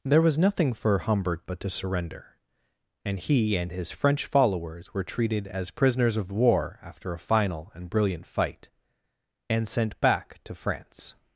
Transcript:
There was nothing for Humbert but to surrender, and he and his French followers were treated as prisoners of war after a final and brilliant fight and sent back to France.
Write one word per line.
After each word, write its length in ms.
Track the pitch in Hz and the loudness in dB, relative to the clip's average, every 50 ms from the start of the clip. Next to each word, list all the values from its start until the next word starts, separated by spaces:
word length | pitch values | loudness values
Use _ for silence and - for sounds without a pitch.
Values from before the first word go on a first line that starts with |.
| _ | _
There 180 | 135 143 160 | 4 4 6
was 180 | 165 165 143 151 | 6 4 2 4
nothing 340 | 175 202 - - 160 135 117 | 2 2 2 2 0 0 0
for 240 | - - 113 101 | 0 2 2 2
Humbert 480 | 92 - 110 110 101 90 90 85 82 _ | 2 2 0 0 0 0 -2 -2 -4 _
but 140 | - 87 - | -10 -8 -6
to 100 | - 95 | -6 -6
surrender, 720 | - - - 95 95 90 87 82 - - - - _ _ _ _ _ _ _ _ _ _ _ _ _ _ _ | -6 -4 -4 -2 -2 -2 -4 -6 -10 -14 -16 -20 _ _ _ _ _ _ _ _ _ _ _ _ _ _ _
and 140 | 101 98 95 | -4 -4 -4
he 360 | - - 147 127 110 107 101 | 0 2 2 2 4 2 0
and 140 | 87 87 87 | 0 -2 -4
his 220 | 82 92 87 - | -4 -6 -6 -6
French 340 | - - - 143 143 143 - | -4 0 2 2 2 0 -4
followers 720 | - - 143 131 107 95 87 85 80 80 85 85 - - | 0 2 4 4 4 2 -2 -6 -8 -10 -12 -16 -8 -6
were 80 | 98 92 | -6 -6
treated 420 | - - - 113 107 110 107 101 | -4 -2 -2 0 0 0 -4 -4
as 240 | - - 95 92 - | -4 -6 -6 -6 -6
prisoners 480 | _ - 139 131 120 127 123 117 104 | _ 2 2 2 4 2 2 2 2
of 140 | 110 98 90 | 0 -4 -4
war 480 | 98 104 123 123 101 85 73 80 92 - | -2 2 4 4 4 4 0 -4 -8 -12
after 320 | - - - - - 95 87 | -16 -16 -16 -10 -8 -8 -8
a 60 | 82 | -8
final 520 | - - 110 110 104 98 87 78 76 - - | -2 0 2 2 2 0 -2 -6 -10 -12 -14
and 120 | 85 90 | -12 -10
brilliant 380 | 85 - 110 104 98 90 82 87 | -2 0 2 2 2 0 -4 -10
fight 440 | - _ 113 90 78 - _ - _ _ _ _ _ _ _ _ _ _ _ _ _ _ _ _ | -6 _ -2 -2 -2 -2 _ -20 _ _ _ _ _ _ _ _ _ _ _ _ _ _ _ _
and 220 | _ 113 113 113 - | _ -2 -2 -2 -2
sent 300 | - 120 113 107 - _ | 0 0 0 -2 -2 _
back 420 | - 131 110 87 - _ - - _ | 2 2 2 2 -2 _ -20 -20 _
to 100 | - - | -14 -14
France. 580 | - - 104 82 - - _ _ - - - - _ _ _ _ | -6 -4 -4 -4 -4 -10 _ _ -14 -14 -14 -14 _ _ _ _